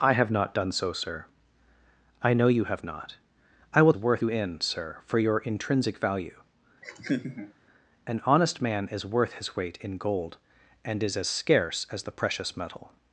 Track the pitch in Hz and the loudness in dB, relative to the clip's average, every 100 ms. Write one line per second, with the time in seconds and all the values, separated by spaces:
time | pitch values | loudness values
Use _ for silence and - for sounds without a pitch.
0 | 135 120 113 107 98 110 95 - 92 82 | 4 4 4 2 0 0 -2 -2 -4 -4
1 | - 82 - _ _ _ _ _ _ _ | -8 -10 -14 _ _ _ _ _ _ _
2 | _ _ 123 120 120 120 98 98 85 78 | _ _ 2 4 4 4 0 -4 -8 -12
3 | - - _ _ _ _ _ 151 160 101 | -16 -20 _ _ _ _ _ 6 6 6
4 | 113 117 113 113 98 80 - - 80 - | 2 2 2 0 -2 -4 -6 -6 -8 -12
5 | - 117 110 107 120 104 - 139 120 - | 0 2 4 2 0 -6 0 2 2 0
6 | 101 98 85 - _ _ _ _ - - | -2 -2 -6 -14 _ _ _ _ -20 -16
7 | - 131 - - - _ _ _ _ _ | -4 -4 -4 -12 -14 _ _ _ _ _
8 | - 113 - 147 165 - 120 104 98 104 | -8 -4 2 4 4 0 -2 -2 -4 -6
9 | 98 117 117 - - - 87 - 104 95 | -2 0 0 -2 -8 -6 -6 -8 -10 -4
10 | 104 98 85 - _ _ _ _ - 107 | -2 -2 -4 -12 _ _ _ _ -6 -2
11 | 104 98 90 - - 139 85 - - 104 | -2 -2 -4 -4 4 4 4 -6 -8 -8
12 | - - 107 - 92 - 85 - - _ | -10 -4 -4 -2 -6 -8 -10 -10 -18 _
13 | _ | _